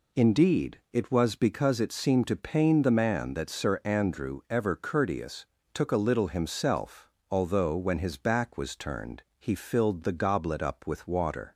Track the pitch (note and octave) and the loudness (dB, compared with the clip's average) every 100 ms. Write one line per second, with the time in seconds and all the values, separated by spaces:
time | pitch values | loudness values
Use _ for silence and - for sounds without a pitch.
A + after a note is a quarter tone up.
0 | _ - A#2 G#2+ F#3 C3 C2 - _ A#2+ | _ 4 4 6 4 4 -2 -10 _ -4
1 | A2 B2 A#2+ - A#2 - C#3 A2+ A2 - | 0 2 2 2 0 2 0 0 -2 -2
2 | - C3 A#2 G#2 - D#3 D#3 D#3 C3 A2+ | 2 2 2 -4 -2 2 4 4 4 2
3 | A2+ F2 B1 C#2 D#2+ - G#2+ G2 G#2 G#2 | 2 -2 -4 -6 -8 -2 -2 -2 0 2
4 | G2+ E2 C2+ C2+ _ A#2 G#2 E2 - D3+ | 0 -2 -8 -8 _ -4 -2 -4 -2 -2
5 | A2+ C2 A#1 - - _ _ - D3+ A2+ | 0 -2 -8 -14 -18 _ _ -6 -2 0
6 | G#2+ A#2 F#2 E2+ E2 - C#3+ D#2+ G1+ - | 2 2 0 -2 -4 -2 0 -2 -4 -16
7 | _ _ _ F#2+ F2 G2 E2+ E2 F#2 E2+ | _ _ _ -2 0 0 0 0 -2 -2
8 | F#2 D2 - A#2 A#2+ - C#2 - D#2 B1 | -2 -4 -2 -2 -2 -6 -8 -8 -8 -8
9 | A1+ - _ _ - F#2+ - B2 G#2+ F2 | -10 -14 _ _ -4 -4 -2 0 2 0
10 | F2+ E2+ G2 G2 D#2+ D2+ D2 - - D2+ | -4 -2 0 0 -2 -2 -4 -4 -8 -8
11 | - F2+ E2 A1+ G#1 | -4 -2 -2 -4 -10